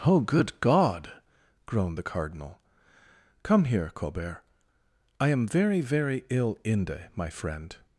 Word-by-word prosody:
"Oh, 175 +4 +7
good 125 - +1
God!" - - +3 0.4
groaned 95 -8 -2
the - - -5
cardinal. 75 -2 -8 0.8
"Come 205 -5 +5
here, 105 -11 -1
Colbert, 85 0 -8 0.8
I 140 - +4
am 130 -6 +2
very, 185 - +2
very 140 -2 -1
ill 125 -4 0
inde, 100 -7 -2
my - - -5
friend." 80 +1 -9
115 Hz, 130 wpm, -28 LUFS, -, 0.8 s, Oh